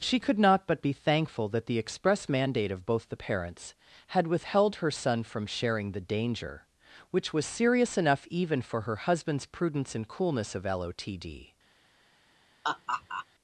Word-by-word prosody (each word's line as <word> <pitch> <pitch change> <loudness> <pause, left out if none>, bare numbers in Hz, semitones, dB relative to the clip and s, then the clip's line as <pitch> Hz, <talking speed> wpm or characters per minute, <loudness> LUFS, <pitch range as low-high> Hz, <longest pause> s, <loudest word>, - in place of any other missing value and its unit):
She 255 - +3
could 225 -1 +1
not 190 -2 +7
but 165 -5 0
be 140 -1 +1
thankful 150 -6 +1
that 115 +2 -2
the 120 - 0
express 190 - +1
mandate 130 -7 +1
of 90 -1 -8
both 115 0 0
the 135 - -8
parents 85 -6 -5 0.3
had 180 -3 +2
withheld 200 +5 +3
her 155 -3 0
son 115 -3 0
from 115 -2 -6
sharing 110 -2 -1
the 100 0 -7
danger 110 +3 -4 0.5
which 185 -2 0
was 150 -2 +1
serious 240 -1 +3
enough 140 -7 +4
even 170 -6 0
for 115 0 -4
her 110 0 -3
husband's 165 -4 0
prudence 150 -7 -3
and 110 -2 -5
coolness 130 - -2
of 95 - -6
lotd. 90 -3 -7
130 Hz, 155 wpm, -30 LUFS, 110-175 Hz, 0.5 s, not